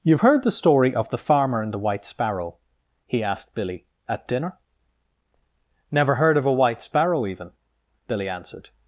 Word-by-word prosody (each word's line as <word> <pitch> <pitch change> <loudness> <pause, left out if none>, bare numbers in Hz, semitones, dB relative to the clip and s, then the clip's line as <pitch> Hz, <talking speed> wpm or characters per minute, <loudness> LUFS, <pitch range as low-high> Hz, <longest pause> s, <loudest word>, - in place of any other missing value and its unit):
"You've 160 -2 +4
heard 265 +4 +6
the 230 - +2
story 135 -9 +4
of 110 - -1
the 125 - -4
farmer 135 -6 +2
and 110 0 -5
the 100 - -5
white 100 -1 -3
sparrow'" 85 -2 -4 0.5
he 120 -3 -2
asked 100 +1 -5
Billy, 90 -5 -6 0.2
at - - -6
dinner. 170 +9 -3 1.3
"Never 145 -1 +3
heard 160 -1 +4
of 140 -1 +1
a 135 - +4
white 125 -3 +2
sparrow 155 - +1
even," 95 -2 -9 0.6
Billy 95 -1 -4
answered. 90 -1 -10
130 Hz, 170 wpm, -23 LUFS, 105-150 Hz, 1.3 s, heard